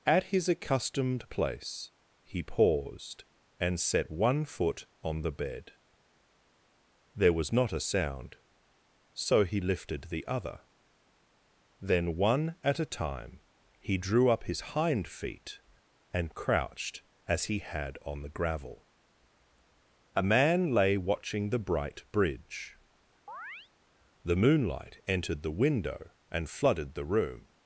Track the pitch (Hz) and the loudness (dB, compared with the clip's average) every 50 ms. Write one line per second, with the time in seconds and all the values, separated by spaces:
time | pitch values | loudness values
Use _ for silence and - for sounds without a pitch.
0 | _ 139 151 143 - - - 185 165 180 170 - - - 139 123 - - - 139 | _ 4 4 4 2 2 0 0 2 2 0 0 0 0 0 0 0 -2 -2 0
1 | 131 127 127 120 - - - - 85 69 60 - - - - - - - _ _ | 0 0 0 -2 -6 -6 -2 0 0 0 0 -4 -8 -10 -10 -10 -12 -14 _ _
2 | _ _ _ _ _ - - 90 78 - - - 110 92 78 71 69 - - - | _ _ _ _ _ -6 -6 -6 -6 -4 4 4 6 6 6 2 -2 -6 -12 -14
3 | - - - - - _ _ _ _ _ _ _ 92 90 90 87 - - - 87 | -14 -16 -16 -18 -20 _ _ _ _ _ _ _ 0 0 0 0 0 2 2 2
4 | 73 - 78 82 104 120 135 151 151 - - - 90 80 69 - - _ _ _ | 0 0 -2 0 2 2 2 0 -2 -6 -2 0 0 0 0 -4 -12 _ _ _
5 | - 82 78 80 78 82 71 - 73 67 64 60 - - - _ _ _ _ _ | -4 -4 -2 -2 -2 -4 -4 -4 -6 -6 -6 -10 -12 -16 -20 _ _ _ _ _
6 | _ _ _ _ _ _ _ _ _ _ _ _ _ _ _ _ _ _ _ _ | _ _ _ _ _ _ _ _ _ _ _ _ _ _ _ _ _ _ _ _
7 | _ _ _ 101 98 87 85 82 80 - 117 120 127 110 - 76 - - - 95 | _ _ _ 4 6 6 6 4 0 2 2 2 2 2 -2 -2 -2 0 0 0
8 | 80 71 69 65 60 67 - - _ _ _ _ _ _ _ _ _ _ _ _ | 0 0 -4 -6 -10 -14 -16 -20 _ _ _ _ _ _ _ _ _ _ _ _
9 | _ _ _ - - - 131 110 101 82 107 101 90 92 92 - - - 80 73 | _ _ _ -6 0 4 4 4 4 4 2 0 0 0 0 -2 -2 -8 -8 -8
10 | - - 85 80 - - 127 123 - - - - _ _ _ _ _ _ _ _ | -6 -6 -6 -6 -4 -4 -6 -4 -4 -6 -10 -10 _ _ _ _ _ _ _ _
11 | _ _ _ _ _ _ _ _ _ _ _ _ _ _ _ _ 98 95 92 87 | _ _ _ _ _ _ _ _ _ _ _ _ _ _ _ _ 0 2 2 4
12 | 87 85 80 82 95 107 123 143 156 165 165 _ - 139 143 - 160 - - - | 4 0 0 2 2 4 4 2 0 -4 -6 _ -2 -2 0 0 -4 -6 -4 -4
13 | 82 73 67 62 55 60 67 - _ _ _ _ _ _ _ _ - - 95 87 | -4 -4 -4 -8 -10 -14 -16 -20 _ _ _ _ _ _ _ _ -4 -2 -2 -2
14 | 87 95 104 123 127 123 117 - - - 87 - - - - 151 160 170 143 107 | 0 2 4 4 4 4 2 2 0 -6 -6 -6 -6 -4 -2 -2 0 2 0 0
15 | 85 - - - - 64 52 - _ - - - _ _ _ _ _ _ _ _ | -2 -4 -8 -8 -8 -8 -8 -10 _ -16 -16 -16 _ _ _ _ _ _ _ _
16 | _ _ - 90 85 78 - - - - 117 82 65 - - - - - - - | _ _ -2 -2 -2 -2 -6 -6 0 2 2 2 2 -2 -8 -10 -10 -10 -10 -14
17 | _ _ _ _ _ - 87 82 - - 107 98 - - - 80 71 69 - - | _ _ _ _ _ -2 0 0 0 -2 -2 -4 -4 -6 -6 -6 -6 -6 -8 -10
18 | - 76 73 71 73 73 - - 85 82 80 73 69 64 58 53 _ _ _ _ | -10 -8 -8 -8 -8 -10 -4 -2 -2 -2 -2 -4 -6 -12 -14 -16 _ _ _ _
19 | _ _ _ _ _ _ _ _ _ _ _ _ _ _ _ _ _ _ _ _ | _ _ _ _ _ _ _ _ _ _ _ _ _ _ _ _ _ _ _ _
20 | _ _ _ 98 92 98 107 120 139 156 175 180 185 160 123 107 98 98 101 98 | _ _ _ 0 2 4 4 4 4 4 4 2 2 2 4 4 6 4 4 2
21 | 90 92 104 - - - - 104 104 104 120 117 95 95 87 76 71 71 - - | 2 0 -2 -2 -2 -6 -4 -2 -2 0 -2 -2 0 0 0 0 0 -4 -8 -12
22 | - _ - 104 98 82 67 60 - _ - - - - - _ _ _ _ _ | -18 _ 2 2 2 2 2 -4 -12 _ -14 -14 -14 -14 -18 _ _ _ _ _
23 | _ _ _ _ _ 831 932 571 - 906 1077 - - _ _ _ _ _ _ _ | _ _ _ _ _ -16 -14 -14 -14 -14 -16 -18 -20 _ _ _ _ _ _ _
24 | _ _ _ _ _ 85 87 92 104 131 160 156 123 87 67 65 - - - - | _ _ _ _ _ 0 2 4 6 6 6 4 2 0 -2 -4 -10 -14 -18 -10
25 | _ - 95 90 82 - 85 73 78 80 78 92 123 156 151 113 80 - - - | _ -2 -2 -2 -2 -4 -6 -4 -4 -4 0 2 2 2 2 0 -2 -4 -6 -8
26 | - - _ _ _ _ - 85 80 - - - - 135 107 85 73 67 69 76 | -14 -18 _ _ _ _ -6 -6 -6 -6 -4 2 2 2 2 2 -4 -6 -6 -8
27 | 73 76 95 110 92 69 62 58 - _ _ _ _ | -4 0 0 0 0 0 -6 -12 -18 _ _ _ _